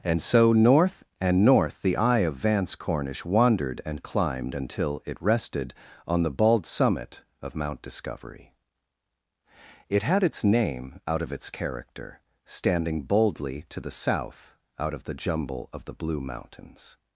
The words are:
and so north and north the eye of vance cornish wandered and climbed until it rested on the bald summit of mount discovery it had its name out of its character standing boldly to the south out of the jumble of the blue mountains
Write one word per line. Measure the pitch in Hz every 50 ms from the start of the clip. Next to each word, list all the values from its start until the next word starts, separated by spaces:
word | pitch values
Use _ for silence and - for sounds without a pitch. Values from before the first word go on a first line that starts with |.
| -
and | 87 82 82
so | - - - 117 117 117
north | 117 110 110 120 135 151 175 190 - - - _ _ _
and | 95 92 92 92 101
north | 123 135 113 82 73 - _
the | - 95 76
eye | 64 107 123 123 117
of | 92 80 71
vance | 65 101 107 107 101 95 - -
cornish | - - - 82 73 71 67 67 - -
wandered | 85 92 110 120 123 113 87 73 65 64 - -
and | 78 76 76 -
climbed | - - 107 90 78 65 64 62 65 -
until | 71 67 67 - - 87 73 71 69 _
it | 76 71 -
rested | 80 98 113 117 - - - 76 65 64 - - - - - - _
on | - 87 87 85
the | 78
bald | 69 - 107 113 117 110 -
summit | - - - 139 120 92 67 60 - - - _ _ _ _
of | - 67 -
mount | 76 73 73 71 65
discovery | - - - - - - 57 - - 55 - - - _ _ _ _ _ _ _ _ _ _ _ _ _ _ _ _ _ _ _ _ _ _ - - - - _ _ _
it | 98 101 98
had | 127 175 202 196
its | 156 - - -
name | 101 107 120 113 80 65 62 64 65 69 - _
out | - 80 78
of | 80 64
its | 69 67 - -
character | - - 90 73 64 60 58 _ _ - 55 50 - _ _ _ _ _ _
standing | - - - - 110 90 85 82 82 80 78 69
boldly | 62 98 107 110 107 80 - 71 67 65 76 82 _
to | - -
the | - 73
south | - - - - 107 78 62 55 - - - - _ _ _ _ _ -
out | 76 78 71
of | 69 -
the | - 76
jumble | 67 - 92 82 80 73 65 67 64 57 _
of | - 76 -
the | - 69
blue | _ 80 80 80 71
mountains | 67 65 60 55 50 _ - - 50 - - - - - - _ _ _ _